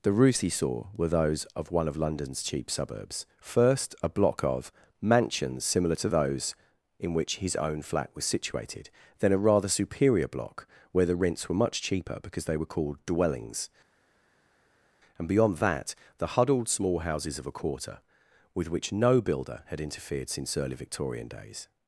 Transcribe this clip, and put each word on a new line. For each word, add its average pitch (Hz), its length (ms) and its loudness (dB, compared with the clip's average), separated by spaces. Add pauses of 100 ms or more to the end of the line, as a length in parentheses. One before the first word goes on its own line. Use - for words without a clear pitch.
The 101 80 4
roofs 120 280 4
he 92 100 0
saw 64 380 -2 (100)
were 82 120 0
those 78 360 2 (100)
of 80 160 -6
one 85 160 2
of 73 80 -4
London's 76 460 -4
cheap 65 300 -6
suburbs; - 560 -8 (120)
first, - 600 4
a 85 80 0
block 98 340 2
of 65 280 0 (280)
"mansions" 98 640 2
similar 87 340 2
to - 120 -2
those 69 460 0 (420)
in 85 160 -4
which 80 240 -2
his 92 180 -2
own 76 280 -2
flat 73 320 -4
was 73 100 -6
situated; - 640 -6 (300)
then 101 120 6
a 95 60 6
rather 104 300 6
superior 101 600 2
block, - 400 -10 (240)
where 90 140 6
the 87 100 2
rents 90 320 0
were 87 140 2
much - 220 0
cheaper - 400 -4
because - 240 -8
they 78 100 0
were 78 160 -4
called 73 320 -4
"dwellings"; 73 640 -2 (1500)
and 82 100 -6
beyond 101 300 4
that, 87 360 0 (260)
the 85 200 0
huddled 123 300 2
small 92 300 0
houses 78 380 -4
of 65 100 -10
a 71 40 -8
quarter - 480 -8 (560)
with 82 160 -4
which - 220 -4
no 120 280 4
builder 65 460 -4
had 76 140 -8
interfered 71 480 -8
since - 280 -6
early 65 200 -4
Victorian 60 500 -8
days. 52 400 -16 (200)